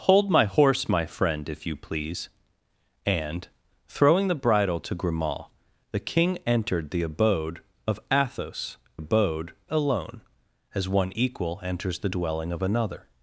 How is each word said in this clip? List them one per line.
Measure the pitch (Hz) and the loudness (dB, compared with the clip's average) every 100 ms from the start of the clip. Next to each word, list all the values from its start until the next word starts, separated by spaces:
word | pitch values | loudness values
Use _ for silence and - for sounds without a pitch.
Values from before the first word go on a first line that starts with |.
Hold | - 196 202 | 6 4 6
my | 165 | 4
horse, | 107 - 139 127 - | 4 4 4 4 0
my | 90 | 0
friend, | 82 - 90 78 73 | 0 -2 0 0 -6
if | 76 80 | -6 -6
you | |
please." | 76 - 80 78 85 - _ _ _ _ _ _ _ | -8 -6 -6 -4 -8 -10 _ _ _ _ _ _ _
And, | - 87 78 85 - _ _ _ _ | -2 -2 -2 -8 -10 _ _ _ _
throwing | - 143 180 196 | 2 4 4 2
the | |
bridle | 156 120 104 98 85 | 0 2 4 2 -2
to | - | -4
Grimaud, | 87 90 82 78 71 - _ _ _ _ | -2 -2 0 -2 -4 -10 _ _ _ _
the | 104 | -6
king | - 165 175 180 | -2 0 0 0
entered | - 120 107 87 76 | -2 -2 0 -4 -2
the | 87 | -2
abode | 82 78 110 87 80 85 _ _ | -2 0 2 2 -2 -8 _ _
of | - 104 _ | -4 -4 _
Athos, | 143 127 - 80 - - - _ | 0 0 -4 -8 -8 -12 -14 _
abode | - 78 110 98 80 82 - _ | -14 0 2 2 0 -6 -12 _
alone, | 156 143 110 80 - _ _ _ _ _ | -2 0 -2 -4 -14 _ _ _ _ _
as | 98 92 | -4 0
one | 98 92 110 | 2 0 0
equal | 123 123 87 87 | -2 -2 -4 -4
enters | 92 90 92 87 | -4 -2 -4 -2
the | 98 | -2
dwelling | 90 82 80 82 | -2 -2 -2 -2
of | 85 | -2
another. | 92 113 107 87 _ _ | 0 0 -2 -6 _ _